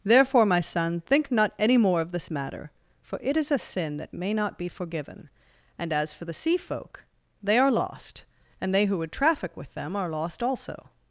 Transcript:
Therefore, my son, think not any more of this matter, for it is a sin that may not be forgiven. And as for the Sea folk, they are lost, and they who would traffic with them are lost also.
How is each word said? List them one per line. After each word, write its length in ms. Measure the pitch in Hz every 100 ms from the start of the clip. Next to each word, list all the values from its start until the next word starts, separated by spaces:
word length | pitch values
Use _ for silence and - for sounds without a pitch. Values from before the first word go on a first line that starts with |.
Therefore, 420 | 196 247 262 247
my 160 | 214 175
son, 400 | - 175 165 170
think 260 | - 294 294
not 220 | 226 208 -
any 180 | 220 247
more 240 | 208 170
of 100 | 165
this 200 | 175 -
matter, 400 | 147 135 - - _ _ _
for 160 | _ -
it 160 | - 302
is 140 | 294
a 60 | 285
sin 400 | - 196 156 147
that 160 | -
may 200 | - 185
not 240 | 214 214 -
be 100 | 175
forgiven. 640 | - 175 160 143 - 143 _ _ _ _ -
And 140 | 170
as 220 | 151 147
for 120 | -
the 80 | 160
Sea 240 | 160 320 359
folk, 480 | - 131 - - _ _ _ _
they 160 | 196 226
are 140 | 269
lost, 540 | 220 120 - - - - _ _ _
and 140 | 190
they 120 | 190
who 120 | 202 190
would 140 | 160
traffic 460 | - 285 311 175 -
with 160 | 139
them 220 | 151 143
are 140 | 202 175
lost 340 | 156 165 -
also. 480 | 240 262 - - - _ _